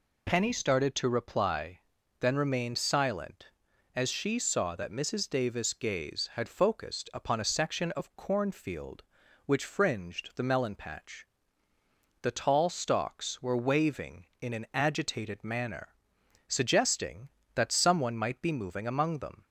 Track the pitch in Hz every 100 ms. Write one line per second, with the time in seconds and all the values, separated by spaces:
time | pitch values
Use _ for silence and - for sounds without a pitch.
0 | _ _ - 175 220 240 - 131 139 -
1 | 127 120 - 117 98 78 80 90 _ _
2 | _ _ 123 139 139 127 120 117 - 147
3 | 135 95 - - - _ _ _ _ 127
4 | 127 - 202 233 - 123 87 85 - 110
5 | 151 214 - 139 123 117 110 - 113 92
6 | 76 - - - 113 - 196 220 - -
7 | - 120 - 113 104 - 156 - 170 -
8 | - - - 202 202 - - 82 67 -
9 | _ _ _ _ - 139 - - 196 110
10 | 87 - - - 127 131 120 98 - 73
11 | - - - _ _ _ _ _ _ _
12 | _ _ 123 - - 139 175 - - 113
13 | 67 - - - 123 123 127 139 156 131
14 | 71 85 - _ 123 113 113 135 147 151
15 | 151 - 107 101 110 117 120 87 - _
16 | _ _ _ _ _ - 123 180 247 -
17 | 78 85 139 _ _ - 113 - 175 175
18 | 120 117 110 127 165 143 95 98 113 135
19 | 165 156 82 - _